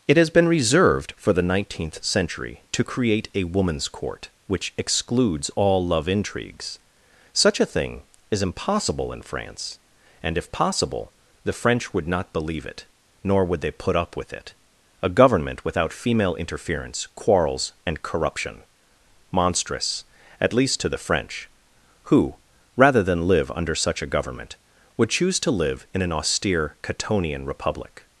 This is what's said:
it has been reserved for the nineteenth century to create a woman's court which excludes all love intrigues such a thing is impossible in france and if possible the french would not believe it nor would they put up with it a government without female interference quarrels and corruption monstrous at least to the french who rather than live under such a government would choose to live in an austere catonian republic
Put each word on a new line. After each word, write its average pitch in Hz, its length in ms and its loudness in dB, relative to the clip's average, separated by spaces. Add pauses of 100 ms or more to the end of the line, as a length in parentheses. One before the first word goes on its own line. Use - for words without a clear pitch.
it 143 100 6
has 165 120 6
been 170 180 6
reserved 131 680 4
for - 160 0
the 90 120 4
nineteenth 90 600 -2
century 67 580 -4 (100)
to - 120 0
create 110 520 0
a 98 80 0
woman's 87 440 0
court - 420 -10 (180)
which - 300 -4
excludes 101 800 0
all 95 300 2
love 82 240 0
intrigues - 720 -4 (540)
such - 260 2
a 226 80 2
thing 62 340 -4 (300)
is 101 100 0
impossible 87 720 -2
in 60 80 -10
france - 560 -10 (460)
and 82 160 -2
if - 120 -8
possible 67 640 -2 (300)
the 95 100 -2
french 120 400 0
would 82 140 -2
not 90 260 -4
believe 80 320 -4
it - 220 -14 (360)
nor 98 220 4
would 85 160 -2
they 78 80 -2
put 87 260 -2
up 85 220 -2
with - 160 -10
it - 220 -16 (480)
a 95 60 0
government 90 540 4
without 82 300 0
female 110 400 0
interference 73 840 -6
quarrels 78 560 2 (140)
and 80 160 -2
corruption - 600 -4 (680)
monstrous 87 720 0 (360)
at - 140 2
least 127 260 2
to 85 100 -2
the 67 80 -4
french - 500 -4 (580)
who 95 320 4 (380)
rather 127 280 6
than 87 240 0
live 76 240 4
under 80 240 -4
such - 260 -4
a 73 80 -8
government 65 480 -6 (400)
would 117 140 2
choose 180 280 0
to - 120 0
live 76 420 -2
in 95 80 -2
an 90 100 -2
austere 80 680 -2
catonian 82 640 -4
republic - 580 -6 (160)